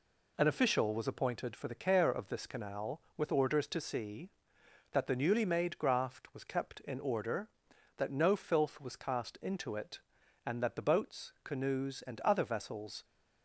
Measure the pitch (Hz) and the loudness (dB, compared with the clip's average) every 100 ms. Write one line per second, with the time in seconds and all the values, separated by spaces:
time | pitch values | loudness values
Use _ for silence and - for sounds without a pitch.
0 | _ _ _ - 147 - 254 - 107 107 | _ _ _ 2 2 4 2 4 2 0
1 | 113 - 131 117 127 - 127 120 - 190 | -2 0 -2 -2 -6 -6 -8 -4 2 4
2 | 151 123 113 120 - 123 104 101 107 156 | 4 2 -4 -6 -4 -6 -6 -4 -6 -6
3 | _ - 151 135 131 147 - 165 - 135 | _ -6 0 2 4 2 0 -6 -4 -4
4 | 107 104 185 _ _ _ - - _ 143 | -4 -8 -12 _ _ _ -20 -20 _ -2
5 | 131 127 147 220 202 170 175 - 143 127 | 0 2 4 4 4 2 0 0 2 2
6 | 127 - - - - - - - - 135 | 0 -6 -18 -16 -4 -4 -4 -12 -8 -4
7 | 143 113 110 151 214 _ _ - _ - | 0 -2 0 -4 -6 _ _ -20 _ -4
8 | 139 139 170 202 - 160 151 - 135 - | -2 2 4 2 2 2 2 -4 -12 -8
9 | - 123 117 - - 196 131 107 - - | -2 -2 -4 -8 -6 -4 -4 -4 -6 -14
10 | _ _ _ _ - 120 117 - 113 180 | _ _ _ _ -6 -2 -2 0 4 2
11 | - - - _ - 135 135 135 135 131 | 2 -14 -16 _ -8 -2 0 0 -2 -6
12 | - 113 - 214 120 110 - 110 104 - | -10 -2 2 2 2 -2 -4 -10 -10 -14
13 | _ _ _ _ | _ _ _ _